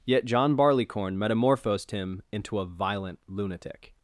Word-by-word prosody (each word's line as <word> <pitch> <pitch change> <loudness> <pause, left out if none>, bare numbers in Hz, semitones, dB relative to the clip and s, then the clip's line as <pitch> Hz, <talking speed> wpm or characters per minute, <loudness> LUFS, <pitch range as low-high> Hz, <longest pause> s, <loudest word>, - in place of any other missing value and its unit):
Yet 130 -1 +3
John 125 +5 +3
Barleycorn 120 -9 +3
metamorphosed 110 0 +1
him 95 -1 -6
into 105 0 -4
a 95 - -3
violent 95 +1 -4
lunatic. 95 -2 -9
105 Hz, 135 wpm, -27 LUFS, 95-120 Hz, -, Yet